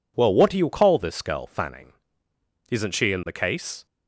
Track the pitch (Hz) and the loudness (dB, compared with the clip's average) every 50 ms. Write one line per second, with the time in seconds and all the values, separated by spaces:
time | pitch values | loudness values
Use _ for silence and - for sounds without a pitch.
0 | _ _ _ - 120 110 92 117 196 - - 190 175 139 - - 208 196 170 139 | _ _ _ 2 2 4 6 6 4 4 4 -2 -2 -2 2 4 4 4 4 2
1 | - 82 - - - - 78 67 64 - _ - 87 69 62 64 64 64 _ _ | 0 -6 -8 -8 -6 -6 -6 -6 -8 -8 _ -6 -6 -6 -8 -16 -20 -20 _ _
2 | _ _ _ _ _ _ _ _ _ _ _ _ _ _ 120 110 107 98 87 - | _ _ _ _ _ _ _ _ _ _ _ _ _ _ -4 -4 -4 -4 -2 -2
3 | 123 101 95 92 87 98 - - 95 90 101 - - - - - _ _ _ _ | -2 0 0 -2 -6 -8 -6 -4 -4 -4 -4 -6 -8 -14 -16 -16 _ _ _ _
4 | _ | _